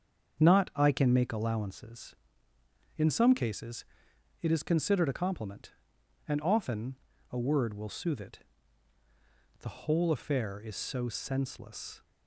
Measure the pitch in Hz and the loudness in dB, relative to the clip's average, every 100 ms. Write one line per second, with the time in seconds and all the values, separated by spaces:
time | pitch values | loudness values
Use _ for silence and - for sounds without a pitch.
0 | _ _ _ _ 160 190 180 - 147 135 | _ _ _ _ 6 6 2 2 2 4
1 | 131 127 120 110 113 113 101 - 110 117 | 4 4 2 -2 -2 -2 -4 -8 -16 -16
2 | - - _ _ _ _ _ _ _ - | -18 -20 _ _ _ _ _ _ _ 0
3 | 156 - 240 254 117 104 117 120 - _ | 2 6 4 6 2 -2 -10 -12 -16 _
4 | _ _ _ _ 160 160 - 165 - 196 | _ _ _ _ 0 0 2 0 2 2
5 | 151 - 185 185 101 101 - _ _ _ | 2 0 -4 -2 -6 -8 -16 _ _ _
6 | _ _ - 147 147 214 165 107 120 135 | _ _ -4 -2 2 0 0 -4 -4 -8
7 | _ _ _ 123 120 151 117 104 107 - | _ _ _ -4 0 2 0 -4 -8 -4
8 | 175 127 101 - _ _ _ _ _ _ | -4 -4 -6 -14 _ _ _ _ _ _
9 | _ _ _ _ _ _ 107 - - 165 | _ _ _ _ _ _ -12 -10 -2 0
10 | 175 151 - 139 107 101 110 - - 127 | 2 0 0 -2 -2 -6 -10 -10 -6 -4
11 | 123 - - 135 135 - - - - - | -4 -6 -4 -2 -2 -6 -14 -14 -14 -16
12 | _ _ | _ _